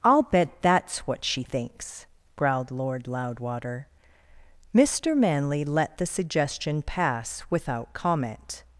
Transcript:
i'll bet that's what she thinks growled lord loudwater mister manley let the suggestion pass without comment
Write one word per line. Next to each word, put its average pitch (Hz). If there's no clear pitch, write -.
i'll 277
bet 175
that's -
what -
she -
thinks -
growled 131
lord 131
loudwater 123
mister 285
manley 147
let 147
the 175
suggestion 151
pass 131
without 127
comment -